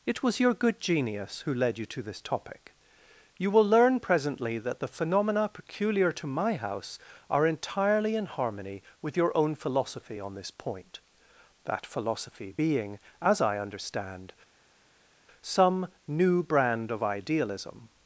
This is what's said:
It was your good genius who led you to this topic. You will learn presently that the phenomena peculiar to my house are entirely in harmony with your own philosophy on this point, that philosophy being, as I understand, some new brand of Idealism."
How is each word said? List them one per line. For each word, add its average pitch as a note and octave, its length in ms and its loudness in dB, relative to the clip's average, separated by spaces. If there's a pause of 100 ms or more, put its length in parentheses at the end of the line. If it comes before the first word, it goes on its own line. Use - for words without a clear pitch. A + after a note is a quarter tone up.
It - 180 -2
was B3 160 0
your B3 160 4
good A#3 240 0
genius A2 640 -2
who D3 80 0
led A#2+ 240 0
you A2 100 -6
to - 140 -8
this G2+ 200 -10
topic. - 520 -8 (640)
You F#3+ 140 -2
will G#3+ 140 8
learn A#3+ 340 6
presently C3+ 580 0
that A#2 220 -4
the C3+ 80 -4
phenomena G#3 680 0
peculiar G3 600 0
to - 140 -8
my E3+ 260 -2
house G#2 440 -6 (320)
are D3 160 4
entirely G#3 720 0
in G#3+ 100 -2
harmony G2+ 560 -4 (200)
with D3+ 160 -4
your E3+ 200 2
own D#3 180 2
philosophy B2+ 640 -4
on G2 180 -8
this G2 160 -10
point, - 480 -10 (680)
that - 200 -4
philosophy G#2+ 680 -6
being, A#2+ 440 -2 (220)
as G3 200 2
I G#2 160 2
understand, G2 760 -8 (1080)
some F#3 480 4 (200)
new F3 340 4
brand A#2+ 480 2
of A2 140 -2
Idealism." G#2+ 840 -4 (160)